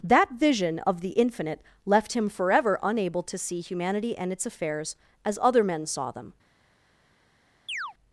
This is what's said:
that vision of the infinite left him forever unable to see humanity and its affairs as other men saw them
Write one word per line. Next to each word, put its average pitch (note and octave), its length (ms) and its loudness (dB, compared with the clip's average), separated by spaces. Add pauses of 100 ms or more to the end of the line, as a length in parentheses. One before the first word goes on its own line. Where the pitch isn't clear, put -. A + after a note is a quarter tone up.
that C#4 280 4
vision A3+ 480 2
of F3 220 0
the F#3+ 80 -6
infinite F#3 520 0 (240)
left G3+ 280 4
him A3 180 0
forever G3+ 520 2
unable F#3 420 -2
to - 140 -10
see F3 220 -6
humanity F#3+ 580 -4
and F3+ 140 -4
its F#3 140 -6
affairs D#3 500 -6 (300)
as G3+ 160 -2
other A#3+ 220 6
men E3 220 0
saw C3+ 260 -4
them A#2+ 220 -14 (1800)